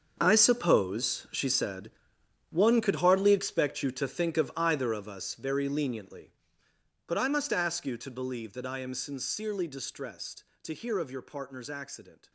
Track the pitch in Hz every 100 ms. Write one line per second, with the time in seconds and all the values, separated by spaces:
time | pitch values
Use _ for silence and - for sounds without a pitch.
0 | _ _ 175 214 - 240 175 120 92 107
1 | - - - - 135 - 110 92 98 _
2 | _ _ _ _ _ 160 220 240 214 151
3 | 180 190 202 202 - - 147 - 135 131
4 | 135 - 170 160 135 - 165 151 123 107
5 | 101 98 - - 131 139 139 147 143 113
6 | 95 92 78 _ _ _ _ _ _ _
7 | - 175 262 294 - 190 175 - 139 120
8 | 135 127 131 123 110 127 127 131 127 127
9 | - 135 - - 214 202 165 139 - -
10 | 127 92 - - _ _ - 151 240 202
11 | 139 131 - 143 135 131 120 143 135 -
12 | 92 80 _